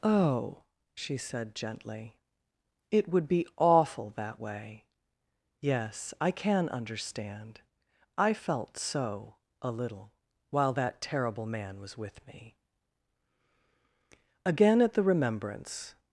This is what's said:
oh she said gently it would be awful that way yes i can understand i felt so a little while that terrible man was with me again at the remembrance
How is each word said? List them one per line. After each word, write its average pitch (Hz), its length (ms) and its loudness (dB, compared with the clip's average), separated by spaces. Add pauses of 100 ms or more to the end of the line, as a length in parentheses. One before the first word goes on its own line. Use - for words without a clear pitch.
oh 147 600 2 (320)
she - 220 -8
said 113 400 -8
gently 110 640 -10 (720)
it 208 160 4
would 170 180 2
be 170 300 2
awful 156 540 6
that 110 300 -8
way 107 460 -10 (760)
yes 123 600 -2
i 175 100 2
can 185 380 2
understand 107 960 -8 (560)
i 214 160 2
felt 143 440 -4
so 107 600 -6 (260)
a 127 80 -4
little 110 420 -8 (380)
while 139 220 2
that 127 280 -2
terrible 117 460 -4
man 101 340 -8
was 101 160 -16
with - 300 -12
me 113 300 -20 (1900)
again 208 380 6
at 226 120 4
the 214 80 2
remembrance 120 920 0 (180)